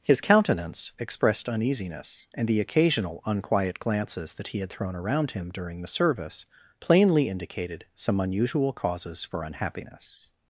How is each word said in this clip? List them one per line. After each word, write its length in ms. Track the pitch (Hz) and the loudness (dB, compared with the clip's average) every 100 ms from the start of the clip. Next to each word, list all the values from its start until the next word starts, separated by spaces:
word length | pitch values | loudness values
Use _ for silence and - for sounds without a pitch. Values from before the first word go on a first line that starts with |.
His 180 | - 131 | 4 4
countenance 720 | - 214 208 90 82 - - - | 8 6 6 0 0 -4 -4 -6
expressed 500 | 117 - 117 104 - | -6 2 2 2 -2
uneasiness, 800 | 110 120 131 92 76 - - - | -2 0 -2 -4 -6 -6 -6 -8
and 140 | - 113 | -4 0
the 120 | 107 | 0
occasional 640 | 101 156 165 135 90 80 | 2 2 4 2 -2 -6
unquiet 540 | - 104 - 101 95 - | -4 -4 0 2 2 -2
glances 540 | 117 104 104 - 80 | -2 -2 -2 -4 -4
that 140 | - - | -6 -6
he 120 | 104 | -6
had 120 | 95 | -6
thrown 260 | - 95 | -6 -6
around 360 | 90 95 147 147 | -4 -2 -2 -2
him 200 | 101 87 | -4 -8
during 300 | 92 87 87 | -8 -8 -8
the 60 | 87 | -4
service 580 | - 170 113 78 - - _ _ _ | 0 2 0 -4 -6 -6 _ _ _
plainly 480 | - 175 202 156 123 | 4 6 8 6 2
indicated 560 | 92 87 - 87 82 - | -2 -6 -6 -6 -8 -10
some 260 | - - 98 | -2 2 2
unusual 520 | 92 95 120 151 135 | 2 0 0 0 -2
causes 520 | - - 90 87 82 | -2 -4 -2 -6 -8
for 180 | - 87 | -6 -6
unhappiness. 880 | 78 - 92 95 - - - - - _ _ | -8 -6 -6 -6 -14 -16 -14 -14 -18 _ _